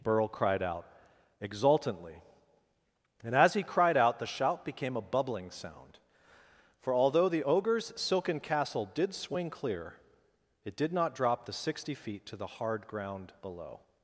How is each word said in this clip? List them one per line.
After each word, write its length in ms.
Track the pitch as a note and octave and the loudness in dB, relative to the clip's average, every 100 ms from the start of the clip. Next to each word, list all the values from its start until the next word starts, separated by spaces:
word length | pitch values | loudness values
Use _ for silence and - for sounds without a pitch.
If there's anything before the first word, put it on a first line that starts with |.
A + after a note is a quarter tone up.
Burl 240 | A2+ A2 A2 | 2 2 2
cried 340 | - G#2+ F#2+ | 0 2 2
out 260 | F#2 E2+ - - - _ _ _ | 0 -4 -10 -20 -20 _ _ _
exultantly. 800 | G#2 G#2 C3+ D3+ C#3 F2+ E2+ D#2 - _ _ _ _ _ _ _ _ _ | -10 2 4 4 2 -6 -14 -18 -20 _ _ _ _ _ _ _ _ _
And 120 | A#2 | 0
as 180 | C3 F3 | 6 6
he 100 | G#3 | 4
cried 340 | - - F3 D3 | -2 2 4 6
out 220 | A#2+ - | 4 4
the 60 | |
shout 400 | A#2 - C3+ E3+ | -8 0 0 0
became 320 | - - C3 B2 | -8 -6 -6 -6
a 40 | |
bubbling 500 | F#2+ B2+ C3+ G#2+ F#2 | -2 -2 0 -6 -8
sound; 480 | - E2+ D2 C#2 - _ _ _ - - _ _ _ | -12 -14 -16 -20 -20 _ _ _ -20 -20 _ _ _
for 140 | - | 0
although 360 | B2+ C3+ D#3 F#3 | 4 6 6 4
the 140 | E3 | 2
ogre's 500 | C3+ F3 G#3 A3+ G#3+ - | 2 2 2 -2 -4 -8
silken 400 | - F#3 F3+ D3+ | 0 0 0 -4
castle 460 | - D3+ C3+ B2+ | -2 -2 0 -4
did 280 | G2+ - G3 | -4 -2 -2
swing 360 | - - F3+ E3+ | -2 -6 -4 -6
clear, 480 | - C3+ F2+ E2 - _ _ _ _ _ _ | -6 -4 -4 -8 -16 _ _ _ _ _ _
it 120 | G#2+ | -12
did 160 | G2 D#3 | -4 -2
not 240 | F3 E3 | 0 -2
drop 300 | A#2+ B2 A#2+ | 0 0 0
the 80 | - | -4
sixty 400 | - - D3+ - | -6 -6 -6 -10
feet 320 | C#3 - G2+ - | -8 -8 -10 -12
to 80 | |
the 120 | G2+ G2 | -10 -10
hard 400 | - A2+ A2 G#2 | -6 -4 -4 -6
ground 460 | G#2+ G2 G2 F#2 - | -8 -6 -8 -12 -14
below. 400 | G2 F2 D2+ A1+ _ _ | -12 -12 -12 -14 _ _